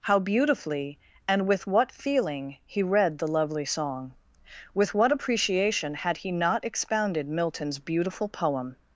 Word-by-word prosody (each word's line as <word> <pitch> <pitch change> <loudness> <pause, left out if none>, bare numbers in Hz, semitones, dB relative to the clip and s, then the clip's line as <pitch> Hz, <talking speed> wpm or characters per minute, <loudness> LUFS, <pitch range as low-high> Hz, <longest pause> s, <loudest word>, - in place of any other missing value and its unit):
How 200 -1 +6
beautifully, 190 - 0 0.3
and 195 0 +3
with 200 -2 +2
what 220 +6 +3
feeling, 145 - -2
he 205 - -2
read 185 -5 +3
the 160 - -1
lovely 155 -1 0
song! 130 -3 -4 0.6
With 205 +1 +2
what 230 +6 +5
appreciation 205 - +1
had 170 +2 -2
he 190 - -6
not 175 +6 +1
expounded 210 -9 -1
Milton's 155 -2 -2
beautiful 170 +8 -2
poem! 135 -10 -3
175 Hz, 140 wpm, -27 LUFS, 150-205 Hz, 0.6 s, How